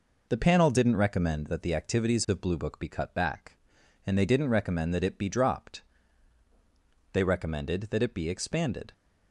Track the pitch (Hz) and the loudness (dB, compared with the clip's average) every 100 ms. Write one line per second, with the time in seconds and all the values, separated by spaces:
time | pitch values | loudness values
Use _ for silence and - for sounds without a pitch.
0 | _ _ _ 117 175 180 160 123 120 104 | _ _ _ 2 4 6 6 6 4 4
1 | 101 95 85 76 76 82 85 78 - 117 | 2 2 0 0 -4 -4 -2 -2 0 0
2 | 113 117 - 90 92 82 73 - 80 - | 2 0 0 -2 -2 -2 -4 -6 -8 -6
3 | 73 - 85 - - _ _ _ _ _ | -6 -2 -4 -4 -16 _ _ _ _ _
4 | - 98 98 135 147 110 98 85 82 87 | -2 0 2 2 2 -2 0 -4 -2 0
5 | 92 - 98 117 127 76 - - _ _ | -2 -2 -4 0 0 -2 -10 -20 _ _
6 | _ _ _ _ _ _ _ _ _ _ | _ _ _ _ _ _ _ _ _ _
7 | _ 98 92 90 82 76 71 90 107 110 | _ 0 0 0 -2 -4 -4 -6 -4 -2
8 | 123 - 80 95 - 160 156 - - _ | -2 -2 -4 -6 -6 -4 -4 -6 -12 _
9 | _ _ _ | _ _ _